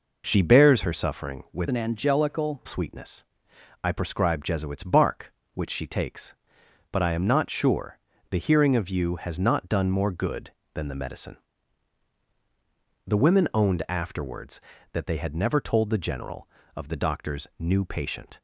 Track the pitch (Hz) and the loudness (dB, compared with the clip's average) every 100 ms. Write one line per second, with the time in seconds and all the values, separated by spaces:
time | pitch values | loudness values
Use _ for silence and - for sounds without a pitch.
0 | _ _ - 104 82 127 147 123 - 80 | _ _ 0 2 8 8 10 6 2 -2
1 | 80 - 71 67 - - 87 123 113 113 | -2 -4 -8 -8 -10 -4 -2 -2 -2 -2
2 | 147 143 147 160 151 147 - - 78 - | 0 2 0 -2 -6 -6 -8 -4 -4 -6
3 | - - _ _ _ - - - 90 - | -14 -16 _ _ _ -20 -20 -6 -4 -2
4 | 92 - 90 80 73 80 76 71 90 143 | -4 0 0 0 -2 -4 -4 -8 2 4
5 | 107 - - _ _ - 85 - 78 - | 4 -2 -20 _ _ -8 -6 -6 -4 -4
6 | 73 - - - _ _ _ _ _ 95 | -4 -6 -14 -16 _ _ _ _ _ 0
7 | 87 82 98 139 - - 139 76 - - | 0 2 2 2 0 0 2 2 -4 -16
8 | _ _ _ 90 - 156 143 127 92 92 | _ _ _ -4 2 4 4 2 0 0
9 | 85 87 90 82 101 143 - 101 95 95 | 0 -2 -4 0 0 0 0 0 2 2
10 | 101 87 90 60 - _ _ - 73 67 | 0 -2 -4 -4 -12 _ _ -6 -6 -6
11 | 65 62 - 50 _ _ _ _ _ _ | -6 -6 -8 -10 _ _ _ _ _ _
12 | _ _ _ _ _ _ _ _ _ _ | _ _ _ _ _ _ _ _ _ _
13 | - 104 143 196 185 110 104 90 - 90 | 0 4 6 4 2 2 2 2 -2 -4
14 | 82 - 67 57 55 - - - _ 85 | -4 -6 -8 -10 -12 -14 -16 -20 _ -6
15 | 80 78 80 78 107 143 - 110 107 107 | -4 -4 -2 -2 0 0 0 0 2 0
16 | 85 64 53 - - _ _ - 71 78 | -2 -6 -8 -12 -14 _ _ -12 -8 -2
17 | 80 76 - 71 - _ 85 95 92 - | -2 -2 -6 -6 -8 _ 0 0 0 -4
18 | 71 - - - | -6 -8 -12 -20